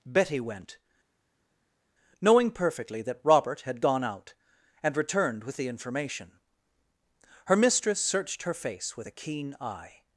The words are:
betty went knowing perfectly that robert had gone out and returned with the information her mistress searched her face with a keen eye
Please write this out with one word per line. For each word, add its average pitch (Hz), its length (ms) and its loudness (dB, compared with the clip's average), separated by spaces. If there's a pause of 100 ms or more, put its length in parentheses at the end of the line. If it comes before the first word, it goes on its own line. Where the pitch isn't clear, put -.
betty 147 340 2
went 107 380 -10 (1400)
knowing 233 300 6
perfectly 123 500 -2
that 120 200 -6
robert 143 400 6
had 123 200 -6
gone 131 220 2
out 104 300 -8 (480)
and 147 140 0
returned 151 480 0
with 131 120 -10
the 131 120 -4
information 123 720 -8 (1040)
her 190 100 6
mistress 220 440 2
searched - 440 -4
her 175 100 -4
face - 420 -8
with 107 120 -12
a 107 60 -14
keen 147 480 -10
eye 92 440 -12 (140)